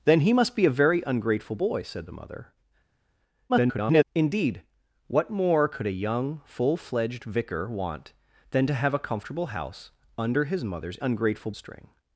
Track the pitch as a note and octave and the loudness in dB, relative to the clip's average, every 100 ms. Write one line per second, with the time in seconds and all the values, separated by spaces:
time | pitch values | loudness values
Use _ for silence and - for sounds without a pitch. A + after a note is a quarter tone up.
0 | - D#3+ E3 B3 A#3+ - F3 B2+ D3 F3 | 6 6 6 4 2 4 2 6 4 4
1 | - B2 A2 G#2+ - G#2+ G3+ G#2+ F2+ F#2 | 0 -2 2 0 -2 -4 -2 -2 -6 -10
2 | D#2+ E2 - - - _ _ _ _ _ | -10 -14 -14 -14 -16 _ _ _ _ _
3 | _ _ _ _ _ B3 B2 - A2 D#3+ | _ _ _ _ _ 4 4 2 4 4
4 | D3 E3+ D#3 G#3+ D3 F#2 _ _ _ _ | 4 2 0 0 -2 -4 _ _ _ _
5 | _ C#3 - G#3 F3+ D#3+ D3 - G#2 F#2+ | _ -2 -2 -2 2 2 2 0 -4 -2
6 | G#2 A#2 C3+ D#3 _ - B2 E3+ - B2 | -2 -2 -4 -8 _ -2 -2 -2 -4 -4
7 | A#2 B2 A#2 A2 A2+ E2 G2+ G#2+ F2+ D2 | -4 -6 -6 -4 -4 -6 -6 -6 -6 -6
8 | - _ _ _ _ C3+ C3 C3+ C#3 C#3 | -14 _ _ _ _ 0 0 0 0 -2
9 | - G#2+ - C#3+ E3+ G#2 D2 - - _ | -4 -6 -6 -6 -6 -6 -8 -12 -20 _
10 | _ - A#2 C3 D3 F#3 A2+ E2+ E2+ F#2 | _ -6 0 0 0 -4 -4 -6 -8 -6
11 | B2+ A2 A2 G#2+ A2 G2+ - - - _ | -4 0 0 0 -8 -10 -14 -18 -20 _
12 | _ | _